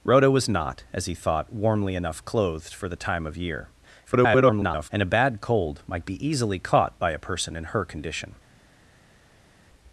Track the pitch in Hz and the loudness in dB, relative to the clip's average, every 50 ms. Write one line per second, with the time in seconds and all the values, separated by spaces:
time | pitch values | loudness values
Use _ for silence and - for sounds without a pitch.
0 | _ 101 120 135 135 135 135 135 - - 101 87 78 67 - - - - - 95 | _ 6 6 6 6 6 4 4 2 0 -2 -2 -2 -4 -8 -10 -16 -10 -8 -8
1 | - 92 85 - - 95 80 78 73 - 120 107 101 110 110 107 101 95 92 90 | -6 -6 -8 -4 -2 -2 0 0 -4 -6 -6 -2 0 0 2 2 0 -2 -2 -4
2 | 87 82 78 - - - - 117 101 90 78 78 - - - - - 90 87 - | -4 -6 -6 -8 -10 -2 0 0 0 0 -2 -6 -10 -14 -12 -10 -8 -8 -8 -6
3 | - - 92 85 80 78 73 82 87 85 76 60 - - _ _ _ - - - | -6 -4 -4 -4 -6 -8 -8 -6 -6 -6 -6 -8 -10 -14 _ _ _ -20 -20 -20
4 | _ - - 123 123 120 - - - 123 107 101 98 90 80 76 73 - - 104 | _ 2 4 4 6 6 6 6 6 6 4 4 0 0 -2 -2 -6 -4 0 0
5 | 101 90 107 110 127 139 117 101 - - 120 107 87 76 71 - - - 92 85 | 2 2 4 4 4 2 0 -4 -2 0 0 0 0 -2 -6 -10 -8 -8 -8 -6
6 | - - 95 - 127 151 160 127 120 104 98 90 - - - 135 90 - - _ | -6 -6 -8 -4 -4 -2 0 0 0 0 -2 -4 0 2 4 4 4 2 -2 _
7 | - 85 78 - - - 92 87 - 85 78 82 80 - - 110 92 - - 80 | -2 -2 -2 -4 -6 -6 -6 -6 -6 -8 -8 -10 -10 -4 -4 -4 -4 -4 -8 -8
8 | 73 82 76 - - - 101 - _ _ _ _ _ _ _ _ _ _ _ _ | -8 -8 -8 -10 -12 -12 -18 -20 _ _ _ _ _ _ _ _ _ _ _ _
9 | _ _ _ _ _ _ _ _ _ _ _ _ _ - - _ _ - | _ _ _ _ _ _ _ _ _ _ _ _ _ -20 -20 _ _ -20